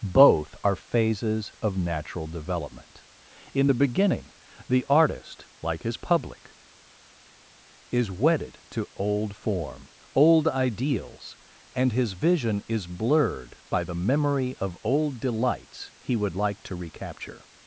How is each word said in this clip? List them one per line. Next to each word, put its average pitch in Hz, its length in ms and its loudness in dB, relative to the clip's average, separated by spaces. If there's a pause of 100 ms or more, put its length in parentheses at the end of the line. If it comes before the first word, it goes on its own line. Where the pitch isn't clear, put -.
Both 95 600 4
are 101 120 2
phases 110 840 -2
of 98 160 0
natural 82 500 -2
development. 80 760 -8 (500)
In 139 140 2
the 139 80 4
beginning 131 580 0 (360)
the 127 200 2
artist, 139 580 0 (160)
like 82 200 -2
his 117 140 -4
public, - 560 -4 (1400)
is 120 200 0
wedded 110 480 0 (120)
to 107 240 -4
old 104 400 -2
form, 82 540 -4 (260)
old 156 320 6
ideals, 127 920 -2 (380)
and 127 180 2
his 113 200 0
vision 117 540 0
is 104 200 -2
blurred 95 680 0 (120)
by 90 140 0
the 87 120 -4
memory 131 640 0
of 95 240 -4
old 139 360 0
delights 113 800 -4
he - 160 -2
would 101 220 0
like 101 280 -2
to 95 120 -8
recapture. 87 720 -10 (200)